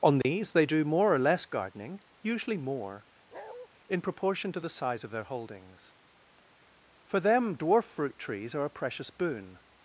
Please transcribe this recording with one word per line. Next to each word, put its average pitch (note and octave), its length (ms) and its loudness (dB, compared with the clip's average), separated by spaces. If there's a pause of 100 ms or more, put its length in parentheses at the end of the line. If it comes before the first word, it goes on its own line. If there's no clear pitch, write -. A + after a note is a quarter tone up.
On D3 140 8
these D#3 360 0
they D#3+ 120 6
do D#3 180 2
more E3+ 300 4
or C#3 60 2
less D3+ 260 2
gardening, A2 540 -6 (220)
usually A3 360 -4
more, B2 480 -6 (840)
in F#3 100 0
proportion F#3+ 540 -2
to F3 60 -6
the D#3 100 -6
size B2 340 -4
of G#2 80 -10
their A2 120 -4
holdings. G2+ 720 -12 (1080)
For G3 160 0
them G#3+ 360 4
dwarf F#3 280 4
fruit - 340 -4
trees A2+ 380 -6
are C#3+ 100 0
a D3 40 -4
precious - 400 -6
boon. G2+ 500 -6 (240)